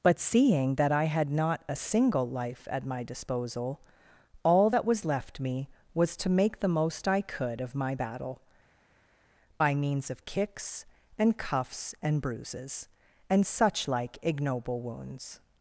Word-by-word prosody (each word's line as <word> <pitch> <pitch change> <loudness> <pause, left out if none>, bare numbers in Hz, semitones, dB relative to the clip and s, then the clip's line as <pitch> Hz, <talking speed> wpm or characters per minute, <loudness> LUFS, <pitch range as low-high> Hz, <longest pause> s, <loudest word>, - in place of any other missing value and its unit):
But 180 -2 +6
seeing 200 - +4
that 145 +1 +3
I 150 +1 +4
had 155 -2 +1
not 155 +3 +1
a 145 - -2
single 215 - +2
life 125 0 -6
at 135 - -3
my 130 -2 -4
disposal, 120 +1 -5 0.6
all 190 +6 +7
that 240 +1 +2
was 230 -3 +2
left 140 -3 -3
me 130 +1 -3 0.2
was 170 0 +2
to 190 - -2
make 195 +4 +3
the 195 - +2
most 160 +1 0
I 190 +1 +4
could 125 - -5
of 125 +1 -6
my 135 -1 -2
battle, 125 +1 -6 1.2
by 150 -2 +4
means 140 -1 -1
of 130 - -9
kicks, 200 +1 -4 0.3
and 220 +1 +5
cuffs, 130 - -4
and 150 -1 +1
bruises, 130 +1 -7 0.4
and 195 +1 +5
such 215 -1 +2
like 120 -2 -3
ignoble 130 -6 -2
wounds. 65 - -11
145 Hz, 155 wpm, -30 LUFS, 125-175 Hz, 1.2 s, all